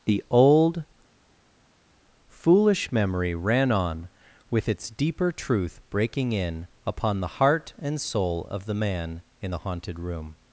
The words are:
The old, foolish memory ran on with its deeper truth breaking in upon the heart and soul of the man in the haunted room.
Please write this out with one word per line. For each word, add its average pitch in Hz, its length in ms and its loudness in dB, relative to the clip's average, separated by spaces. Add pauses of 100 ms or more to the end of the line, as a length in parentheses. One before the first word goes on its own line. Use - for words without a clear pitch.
The 104 260 0
old, 151 520 6 (1400)
foolish 202 640 4
memory 90 440 0
ran 117 340 2
on 87 380 0 (420)
with 117 180 0
its - 220 -6
deeper 165 420 -2
truth 98 480 -2 (100)
breaking 117 420 -2
in 85 340 -2 (200)
upon 98 340 -2
the 90 200 -6
heart 151 380 2
and 147 220 -6
soul 87 500 -2
of 98 160 -8
the 107 80 -4
man 87 480 -4 (180)
in 92 120 -6
the 87 100 -6
haunted 87 400 -8
room. 80 360 -8 (160)